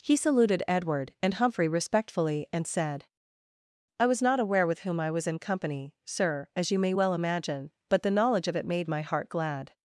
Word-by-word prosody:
He 295 Hz, -, +5 dB
saluted 235 Hz, -, +4 dB
Edward 160 Hz, -7 st, -1 dB
and 190 Hz, +1 st, +2 dB
Humphrey 230 Hz, -7 st, +2 dB
respectfully, 165 Hz, -3 st, 0 dB
and 165 Hz, -1 st, -2 dB
said, 155 Hz, -4 st, -3 dB, 0.9 s
"I 235 Hz, -, +5 dB
was 255 Hz, -1 st, +2 dB
not 255 Hz, +1 st, +4 dB
aware 200 Hz, -5 st, +3 dB
with 165 Hz, -1 st, -1 dB
whom 175 Hz, -4 st, -3 dB
I 160 Hz, 0 st, -1 dB
was 165 Hz, 0 st, -2 dB
in 165 Hz, -1 st, -1 dB
company, 155 Hz, -7 st, -5 dB
sir, 155 Hz, -8 st, -1 dB
as 180 Hz, -1 st, -1 dB
you 195 Hz, -, +2 dB
may 190 Hz, -1 st, +2 dB
well 190 Hz, -1 st, +2 dB
imagine; 165 Hz, -4 st, -3 dB, 0.2 s
but 195 Hz, -2 st, +3 dB
the 200 Hz, -, +1 dB
knowledge 205 Hz, -2 st, +3 dB
of 175 Hz, -, -2 dB
it -, -, -2 dB
made 175 Hz, -1 st, -2 dB
my 155 Hz, -1 st, -2 dB
heart 150 Hz, 0 st, -3 dB
glad." 155 Hz, -5 st, -4 dB
175 Hz, 200 wpm, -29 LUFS, 160-195 Hz, 0.9 s, He